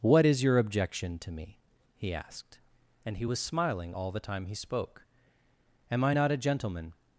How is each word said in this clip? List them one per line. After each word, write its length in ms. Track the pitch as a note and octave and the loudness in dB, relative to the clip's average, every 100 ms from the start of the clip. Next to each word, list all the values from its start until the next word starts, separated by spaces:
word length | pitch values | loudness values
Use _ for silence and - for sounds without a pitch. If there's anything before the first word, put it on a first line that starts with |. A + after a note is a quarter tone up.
'What 240 | A2+ D#3 | 8 8
is 160 | D3+ C3+ | 8 4
your 160 | C3 B2 | 4 4
objection 600 | G#2+ G2+ F#2 - F2+ F2 | 4 0 -2 -4 -8 -8
to 120 | - | -10
me?' 260 | D#2+ D#2+ - _ _ _ | -10 -12 -16 _ _ _
he 180 | _ G2 | _ -6
asked, 440 | D#2+ - - - - _ _ _ _ | -6 -8 -16 -18 -20 _ _ _ _
and 120 | A2+ G2 | -10 -4
he 80 | |
was 160 | A#2 B2 | -4 -4
smiling 540 | - D#3+ E3+ F#2+ E2+ | -4 -2 -2 -2 -6
all 200 | F#2 F#2 | -6 -4
the 80 | G2+ | -6
time 260 | - G2 F#2 | -6 -6 -6
he 80 | |
spoke. 520 | G#2+ - B2 F#2 - _ _ _ _ _ _ _ _ _ | -10 -6 -4 -4 -10 _ _ _ _ _ _ _ _ _
'Am 140 | B2 | 0
I 100 | C3+ | 2
not 200 | D3 C#3+ | 2 2
a 60 | C#3+ | 0
gentleman?' 560 | C#3 C#3 A2 F2 E2 - _ | 0 -2 -2 -6 -8 -14 _